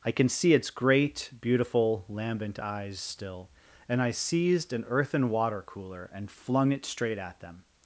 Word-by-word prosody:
I 115 - 0
can 130 +1 +3
see 170 +6 +4
its 145 - +3
great, 135 +3 +2
beautiful, 120 -4 +1
lambent 110 -1 -6
eyes 100 -2 -7
still, 95 -1 -9 0.4
and 120 +1 0
I 125 - +2
seized 170 +5 +1
an 115 -1 -3
earthen 135 +1 +1
water 110 -3 -1
cooler 95 -2 -13
and 100 +1 -11
flung 135 +2 +1
it 140 -1 -3
straight 110 -3 -3
at 90 -2 -11
them. 85 +2 -18
115 Hz, 170 wpm, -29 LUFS, 100-130 Hz, 0.4 s, see